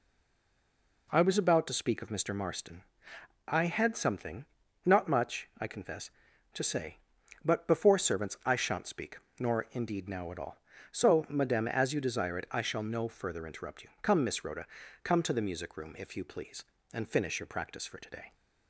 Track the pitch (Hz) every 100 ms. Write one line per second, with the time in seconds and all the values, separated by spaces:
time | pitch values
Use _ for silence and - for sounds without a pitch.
0 | _ _ _ _ _ _ _ _ _ _
1 | _ 151 175 190 175 165 165 - - 110
2 | - 104 - 101 95 - - 85 - _
3 | - - - _ - 156 170 185 226 220
4 | 131 95 82 92 - _ _ _ 175 190
5 | - 135 123 - - - 110 110 - 92
6 | - _ _ _ _ - - 135 80 -
7 | _ _ _ - 147 165 - 165 208 196
8 | - 95 104 - - 123 - 90 - -
9 | 78 - _ - 123 113 - 123 110 101
10 | 95 92 87 90 - - _ - - -
11 | 233 160 156 143 135 117 110 131 131 147
12 | 131 117 90 87 - 123 113 113 107 117
13 | 113 - 92 82 80 - 80 - - _
14 | - 196 117 - - 73 - - - -
15 | - 170 165 123 104 82 85 - 80 80
16 | 95 98 92 - - - - _ _ 113
17 | 110 139 87 - - 90 82 - - -
18 | - - - _ _ _